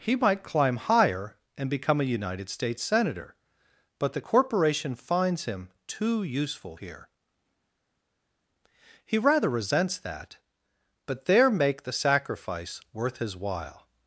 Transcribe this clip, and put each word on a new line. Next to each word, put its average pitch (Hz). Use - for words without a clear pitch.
He 240
might 208
climb 135
higher 113
and 135
become 143
a 131
United 95
States 117
Senator, 180
but 139
the 143
corporation 175
finds 180
him 92
too 226
useful 135
here. 82
He 214
rather 247
resents 147
that, 80
but 131
there 240
make 143
the -
sacrifice 110
worth 120
his 104
while. 90